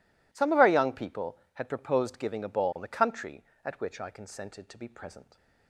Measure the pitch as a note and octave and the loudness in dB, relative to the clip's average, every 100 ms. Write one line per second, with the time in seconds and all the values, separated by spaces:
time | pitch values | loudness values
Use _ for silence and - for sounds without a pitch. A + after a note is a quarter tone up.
0 | _ _ _ - C#4+ D4+ A#3 D#3 C3 C3 | _ _ _ -4 2 8 8 8 4 0
1 | G#2+ - F2 - _ - B2 C3 - C3 | -8 -6 -8 -10 _ -10 -6 -6 0 2
2 | A#2+ - A2+ A2 G#2 G#2+ F#2+ F2 F2+ - | 2 -4 -6 -4 -2 0 0 -2 -10 0
3 | A3+ A3+ E2+ C#2 _ _ - - G2+ - | 0 0 -14 -14 _ _ -12 -6 -8 -8
4 | F#2+ - G2+ - G2+ - F#2+ A2 A#2+ - | -12 -12 -16 -12 -12 -14 -20 -16 -16 -14
5 | F#2+ - - _ _ _ | -16 -16 -20 _ _ _